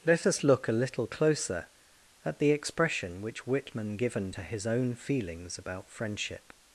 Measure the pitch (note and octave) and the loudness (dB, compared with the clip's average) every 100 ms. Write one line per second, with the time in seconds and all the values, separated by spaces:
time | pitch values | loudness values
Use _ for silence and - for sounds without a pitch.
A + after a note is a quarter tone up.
0 | D#3+ E3+ G3+ D#3 C#3+ B2+ - A2+ C3 - | 4 4 4 4 6 6 4 0 0 -2
1 | A2+ - D#3 D3 - F2 - _ _ _ | -6 2 4 4 -2 -4 -6 _ _ _
2 | _ _ D#3 D3 D3 D3 - - E3 - | _ _ -8 2 2 4 0 0 0 0
3 | F#2 F2+ G#2+ - B2 C3+ - A#2 G#2+ G#2 | -6 -8 -8 -8 -2 -2 -2 -6 -6 -2
4 | A#2+ A#2 F#2+ F#2 E2+ A2+ G#2+ A#2 B2+ A#2+ | -2 -2 -4 -6 -8 -6 -2 0 0 -4
5 | - C#3 F2+ E2 F2 - - F#2 - - | -2 -2 -2 -8 -12 -10 -8 -10 -12 -8
6 | A2 G#2 - - _ - _ | -6 -4 -8 -10 _ -20 _